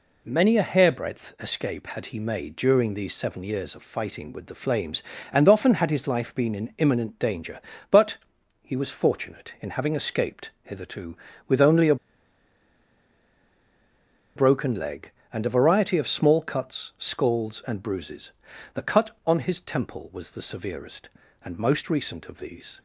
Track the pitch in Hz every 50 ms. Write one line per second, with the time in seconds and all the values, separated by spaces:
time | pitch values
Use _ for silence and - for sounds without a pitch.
0 | _ _ _ _ _ 117 123 156 185 214 226 220 185 - - 190 185 170 127 113
1 | 87 87 - - - - - _ 104 - - - - 104 87 82 - - - 113
2 | 98 - - 107 107 113 110 90 71 - - - - 131 135 127 120 110 101 104
3 | 101 90 - - - 113 - 92 90 101 107 98 90 80 - - - - - 117
4 | 110 104 - - 78 76 - 90 90 - 85 - - 135 123 110 87 76 78 -
5 | - - - - - - - 143 147 180 214 214 - 262 208 - 175 147 151 135
6 | - 147 123 117 117 - - - 120 113 107 98 110 - - - 160 147 127 120
7 | 117 107 - _ - 117 98 82 82 - - - - - - - - _ - 202
8 | 220 - - - _ _ _ _ _ _ _ _ _ _ 135 127 139 - - -
9 | - 147 113 - - - - - - - - _ - 101 - - 127 151 156 139
10 | - - - - 104 76 - - - - _ _ _ - 101 92 90 - - 107
11 | 90 82 82 - - - - - _ _ 135 127 139 147 160 165 165 156 143 131
12 | _ _ _ _ _ _ _ _ _ _ _ _ _ _ _ _ _ _ _ _
13 | _ _ _ _ _ _ _ _ _ _ _ _ _ _ _ _ _ _ _ _
14 | _ _ _ _ _ _ _ - 135 131 139 139 - 131 117 92 76 73 73 71
15 | - - _ _ _ _ - 113 107 117 113 123 131 156 185 214 190 - 190 160
16 | 135 - - - 156 147 156 160 160 - - 135 127 - - - - - _ _
17 | - - - - 147 123 117 117 113 110 107 - - - 117 98 107 110 98 92
18 | 76 - 71 - - - _ _ _ - - - - - _ - - - - 214
19 | 226 - _ _ _ 165 165 165 120 - 175 - _ - - 147 - - - 73
20 | - - - 92 85 - - - - - - 92 85 98 85 71 64 - - -
21 | - - _ _ _ _ _ _ - 95 87 90 107 123 147 - - - 165 143
22 | - - - 80 - - - - - 78 82 87 - - - -